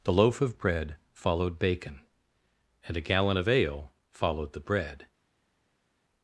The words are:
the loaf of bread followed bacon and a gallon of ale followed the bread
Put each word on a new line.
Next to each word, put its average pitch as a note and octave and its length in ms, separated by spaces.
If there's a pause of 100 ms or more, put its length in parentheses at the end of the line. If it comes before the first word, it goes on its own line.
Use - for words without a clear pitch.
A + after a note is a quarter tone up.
the F#2+ 100
loaf A2 280
of C3 160
bread D#2+ 380 (180)
followed F2 460
bacon F2+ 420 (880)
and F2 100
a E2 40
gallon F#2+ 360
of F2+ 100
ale D2+ 440 (180)
followed D#2 440
the - 80
bread D2 460 (1160)